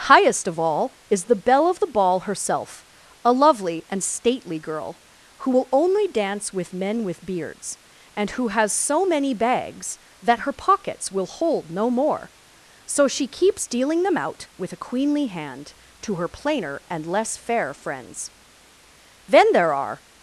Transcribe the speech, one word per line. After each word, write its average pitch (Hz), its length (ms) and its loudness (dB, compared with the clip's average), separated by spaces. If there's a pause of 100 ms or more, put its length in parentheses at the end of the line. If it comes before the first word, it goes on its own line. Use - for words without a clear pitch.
Highest 294 420 6
of 165 120 -4
all 165 360 0 (160)
is 196 140 0
the 233 100 4
belle 269 340 4
of 370 100 -2
the 415 60 2
ball 190 360 2
herself, 175 640 -6 (400)
a 240 80 4
lovely 226 560 2
and 196 140 -4
stately 208 560 -2
girl, 156 420 -8 (400)
who 269 120 -2
will 254 240 2
only 370 340 4
dance 208 460 -4
with 185 200 -6
men 202 300 -4
with 175 220 -6
beards, 165 520 -8 (380)
and 208 160 -4
who 247 160 -4
has 208 240 0
so 311 340 0
many 285 280 0
bags 185 680 -4 (240)
that 233 220 2
her 277 80 -2
pockets - 580 0
will 190 140 -2
hold 208 440 -2
no 202 220 0
more; 247 400 0 (540)
so 285 240 2
she - 180 -4
keeps - 400 0
dealing 285 360 0
them 370 140 0
out 151 300 -8 (100)
with 180 140 -8
a - 120 -14
queenly 285 440 0
hand, 147 460 -10 (280)
to 208 140 -4
her 170 140 -4
plainer 208 580 -4
and 160 180 -6
less 202 300 -4
fair 190 380 -4
friends. - 580 -12 (960)
Then 349 240 6
there 175 220 4
are 131 300 -4 (200)